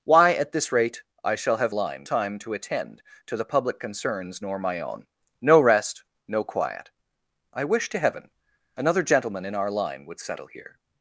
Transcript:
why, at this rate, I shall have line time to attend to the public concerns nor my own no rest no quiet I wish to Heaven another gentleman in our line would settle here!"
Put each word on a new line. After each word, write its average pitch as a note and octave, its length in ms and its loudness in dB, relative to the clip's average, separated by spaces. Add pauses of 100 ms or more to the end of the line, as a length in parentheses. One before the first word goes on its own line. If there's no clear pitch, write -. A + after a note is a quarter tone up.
why, E3+ 300 8
at - 180 -2
this D#3 200 -2
rate, A#2+ 320 0 (200)
I G#2+ 120 0
shall A2+ 220 0
have A2 180 0
line D#2+ 340 -4
time G#2 360 -4
to A2 140 -8
attend F#2 480 -8 (260)
to A#2+ 100 -6
the A2 80 -4
public B2 340 -2
concerns G2+ 640 -8
nor G2 180 -6
my F2+ 220 -4
own A1 260 -10 (340)
no D3+ 200 8
rest A2 420 4 (240)
no G#2+ 160 -2
quiet B1+ 480 -6 (640)
I C3+ 120 -6
wish G#3+ 260 -2
to G3+ 80 -6
Heaven G#2+ 300 -2 (480)
another E3+ 260 0
gentleman A#2+ 420 0
in G2+ 100 -6
our G2+ 160 -2
line D#2 340 -4
would E2 160 -14
settle - 260 -10
here!" - 320 -20 (220)